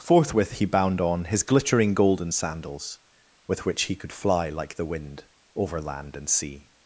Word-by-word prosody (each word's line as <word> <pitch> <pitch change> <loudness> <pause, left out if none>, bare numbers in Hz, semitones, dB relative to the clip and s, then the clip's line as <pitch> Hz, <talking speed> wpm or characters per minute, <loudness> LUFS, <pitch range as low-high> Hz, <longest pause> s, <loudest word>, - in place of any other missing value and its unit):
Forthwith 145 - +4
he 105 - 0
bound 95 -1 +2
on 85 -1 0
his 105 +3 +1
glittering 125 -6 +4
golden 95 -4 +3
sandals 80 -3 -4 0.5
with - - -3
which - - +1
he - - -5
could - - -13
fly 85 -5 0
like 80 +1 -8
the 85 - -5
wind 75 -3 -9 0.3
over 85 -2 -3
land 70 -1 -10
and 75 0 -13
sea. 70 -1 +1
85 Hz, 175 wpm, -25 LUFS, 75-100 Hz, 0.5 s, Forthwith